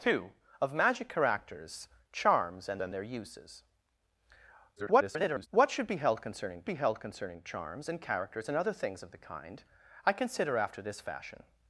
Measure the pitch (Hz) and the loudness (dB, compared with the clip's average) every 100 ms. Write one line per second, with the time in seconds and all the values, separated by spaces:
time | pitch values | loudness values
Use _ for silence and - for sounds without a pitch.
0 | 247 147 92 _ _ - 139 151 214 240 | 4 2 -2 _ _ -4 -2 4 2 2
1 | 240 170 135 104 - 85 80 - - - | -2 2 4 2 -2 -12 -12 -14 -16 -20
2 | _ - 214 156 87 92 95 98 92 98 | _ 2 6 6 4 -4 -6 -4 -2 -4
3 | 107 123 101 - 85 - _ _ _ _ | -6 -8 -10 -16 -18 -20 _ _ _ _
4 | _ _ _ - - - _ - 202 226 | _ _ _ -20 -20 -20 _ -8 6 6
5 | 196 226 185 139 - 208 294 - 233 185 | 6 0 0 0 2 4 6 4 -2 2
6 | 139 110 117 101 98 87 85 156 135 110 | 2 2 -2 -6 -6 -6 -6 0 0 0
7 | 110 - 95 87 - 101 80 104 156 165 | -8 -8 -10 -10 -10 -8 -8 -8 -8 -8
8 | - 98 95 113 110 147 196 185 110 95 | -2 -2 -2 -6 -2 -2 -2 -2 -6 -6
9 | 90 - - 76 80 104 _ _ - - | -14 -18 -14 -12 -12 -16 _ _ -20 -2
10 | - 202 247 - 160 120 104 - 101 101 | -2 0 -4 0 0 2 0 -4 -8 -8
11 | - 71 - - - _ | -10 -10 -12 -18 -20 _